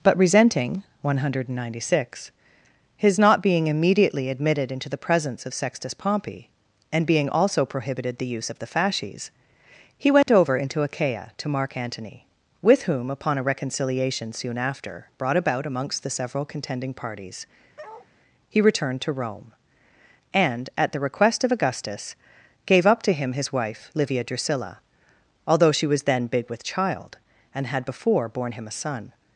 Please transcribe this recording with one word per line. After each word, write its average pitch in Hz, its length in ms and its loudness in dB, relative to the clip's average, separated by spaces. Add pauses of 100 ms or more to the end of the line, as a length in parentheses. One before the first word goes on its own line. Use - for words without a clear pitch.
But 170 140 6
resenting 180 640 4 (200)
(one 143 180 0
hundred 131 280 -2
ninety 123 500 -2
six) - 340 -6 (680)
his 202 220 4
not 208 240 6
being 170 240 2
immediately 156 640 2
admitted 139 420 -2
into 131 180 -8
the - 80 -6
presence 151 480 -2
of 131 80 -10
Sextus - 400 -8
Pompey, 196 560 -6 (420)
and 165 140 0
being 151 240 2
also 165 360 2
prohibited 127 520 -6
the 131 100 -4
use 117 220 -6
of 113 100 -10
the 117 60 -8
fasces, 160 640 -4 (680)
he 285 140 2
went 277 200 6
over 156 240 6
into 139 260 -2
Achaia 123 560 -2
to - 120 -8
Mark 135 260 -2
Antony; 120 500 -10 (360)
with 254 220 6
whom, 131 260 -2
upon 139 280 -2
a 127 60 -4
reconciliation 131 880 -2
soon 120 260 -6
after 123 500 -8 (100)
brought 131 180 0
about 147 300 0
amongst 135 360 -6
the 131 80 -6
several 135 360 -4
contending 131 480 -6
parties, 101 520 -12 (1040)
he 214 100 2
returned 147 420 2
to 156 120 -4
Rome; 110 400 -8 (800)
and, 131 420 0
at 156 160 0
the 143 80 -6
request 202 460 2
of 240 80 0
Augustus, 123 600 -4 (500)
gave 185 200 6
up 220 180 6
to 196 100 2
him 139 180 -2
his 135 220 -6
wife 113 400 -4
Livia 135 280 0
Drusilla, 123 580 -6 (680)
although 156 240 6
she 151 140 -2
was 143 160 2
then 123 260 0
big 120 220 -2
with 117 120 -10
child, 156 560 -4 (360)
and 135 140 -6
had 127 180 -4
before 135 420 0
borne 120 240 -6
him 110 160 -12
a 110 40 -14
son. 120 420 -8 (220)